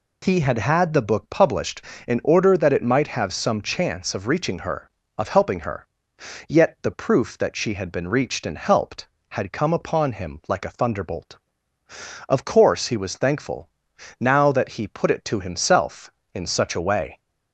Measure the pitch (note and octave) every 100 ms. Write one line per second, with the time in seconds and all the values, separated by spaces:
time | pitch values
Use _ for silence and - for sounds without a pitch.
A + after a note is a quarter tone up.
0 | _ _ - F#3 C#3 A2+ A2 D#3+ F3+ D3+
1 | G#2+ G#2+ _ - D#3+ F2 D2 - - -
2 | - A#2+ - F3 F#3+ F3+ D3+ C#3 A#2+ C3
3 | D3 B2+ G2 - C#3 G#2+ - - E3+ F2
4 | - G#2 G2 F3 D#3+ F2 F2+ D2 - _
5 | _ - G#2+ G3 G3 F2+ D#2 - _ _
6 | _ _ - - - D3 D#3 _ A2 -
7 | - G3+ G#2+ - F#2+ - B2 G2 F#2 F2+
8 | F2 A#2+ B2 - G2 D2+ - G3 - -
9 | - _ _ - G2 - D3+ E3+ - D#3+
10 | D3 G2+ E2 C#2+ - F#2+ - - A#2+ G2+
11 | E2+ E2 _ - _ _ _ _ _ -
12 | - - - C3+ - A3+ F#3+ F2 - A2+
13 | F#2+ - B2+ D3 - B1+ - _ _ _
14 | - - B2 C#3+ D3 C3 - - G#2 -
15 | E3+ - - A2 F2+ F2 - F3 D2+ -
16 | - _ _ G2 F2+ - G#2+ F#2+ F2 G2+
17 | C#2+ - _ _ _